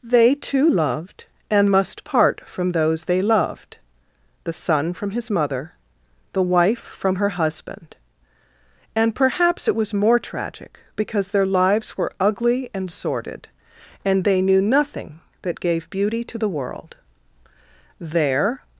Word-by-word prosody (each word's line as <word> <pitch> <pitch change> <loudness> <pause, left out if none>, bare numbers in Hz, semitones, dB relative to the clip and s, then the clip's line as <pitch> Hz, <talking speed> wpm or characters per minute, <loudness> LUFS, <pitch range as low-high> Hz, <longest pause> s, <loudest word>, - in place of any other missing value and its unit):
They 235 +1 +5
too 285 +1 +1
loved 160 - 0 0.3
and 200 -1 +5
must 195 0 +1
part - - +3
from 180 0 -3
those 160 -2 0
they 180 0 +1
loved, 215 0 0 0.7
the 165 - -3
son 160 +1 0
from 200 +2 -5
his 240 +2 -4
mother, 150 -5 -2 0.6
the 190 - +2
wife 180 +5 +3
from 190 -1 -3
her 200 +1 +1
husband; 160 -2 -5 1.0
and 225 0 +2
perhaps 345 +8 +2
it - - +3
was 220 -1 -1
more 215 +4 +4
tragic - - -9 0.2
because 210 -2 -2
their 195 0 +2
lives 190 +3 +1
were - - -2
ugly 240 +6 +1
and 190 -2 -4
sordid, - - -5 0.6
and 190 -1 +2
they 190 -2 +3
knew 190 0 +4
nothing 235 - 0 0.2
that 175 -2 -4
gave 165 -2 -1
beauty 210 +4 -2
to 230 - -9
the 220 -2 -1
world. 145 -9 -7 1.0
There 165 - 0
195 Hz, 140 wpm, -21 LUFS, 175-225 Hz, 1.0 s, They